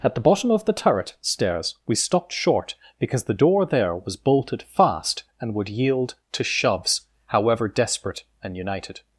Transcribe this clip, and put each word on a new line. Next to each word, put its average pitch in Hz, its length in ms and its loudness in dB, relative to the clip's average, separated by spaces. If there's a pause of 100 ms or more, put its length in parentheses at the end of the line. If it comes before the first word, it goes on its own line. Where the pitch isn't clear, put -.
At 120 120 0
the 117 60 -2
bottom 196 280 4
of 214 160 2
the 220 80 2
turret 117 480 0
stairs 87 540 -2 (100)
we 117 100 0
stopped - 380 -2
short. - 420 -2 (240)
Because 123 240 -2
the 113 100 -4
door 175 340 4
there 98 300 0
was 98 220 -8
bolted 135 460 0
fast - 600 0 (160)
and 113 140 -6
would 101 160 -2
yield 127 460 0 (180)
to - 100 -4
shoves, - 580 0 (260)
however 113 400 2
desperate - 560 -2 (200)
and 92 140 -8
united. 95 440 -8 (160)